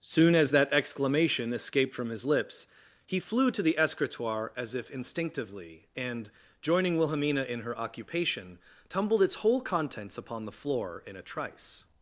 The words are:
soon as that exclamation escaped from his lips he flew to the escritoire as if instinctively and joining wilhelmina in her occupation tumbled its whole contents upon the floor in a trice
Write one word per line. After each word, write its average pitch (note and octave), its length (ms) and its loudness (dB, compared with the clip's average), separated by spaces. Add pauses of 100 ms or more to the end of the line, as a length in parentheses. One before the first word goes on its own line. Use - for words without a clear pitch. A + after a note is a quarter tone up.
soon E3 300 6
as D#3 160 6
that C#3+ 240 6
exclamation C#3 800 2
escaped C3 400 2
from A#2+ 160 -6
his A2+ 160 -6
lips C3+ 400 0 (400)
he F#3 140 -2
flew B3 340 2
to G3+ 100 -4
the D#3 160 2
escritoire A#2+ 800 -2
as A#2+ 180 -6
if B2 160 -6
instinctively A2+ 1040 -8
and B2 360 -6 (320)
joining F3 360 2
wilhelmina D3 460 0
in A#2+ 180 -6
her A2+ 160 -6
occupation A2+ 800 -4 (280)
tumbled G3+ 340 2
its F#3 200 4
whole A#3+ 180 4
contents D3 560 -4
upon A2+ 280 -8
the G#2 80 -8
floor G#2+ 520 -4
in G2 120 -14
a F#2 60 -14
trice - 640 -8 (160)